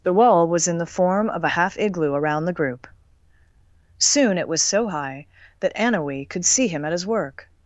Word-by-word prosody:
The 180 - 0
wall 200 -6 +5
was 170 0 +1
in 170 -1 -2
the 170 - -3
form 190 +5 0
of 170 -4 -7
a 155 - +2
half 175 +5 0
igloo 170 -9 -1
around 150 +2 -1
the 180 - -2
group. 135 -7 -5 1.1
Soon 255 - +4
it 165 - -4
was 160 -2 +2
so 210 +3 +1
high 145 -4 -8 0.3
that 185 - -2
Annowee 150 - -2
could 180 -2 -8
see 255 +3 +5
him 150 -4 -7
at 155 - -4
his 175 +2 -4
work. 180 - -5
175 Hz, 205 wpm, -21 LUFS, 150-200 Hz, 1.1 s, wall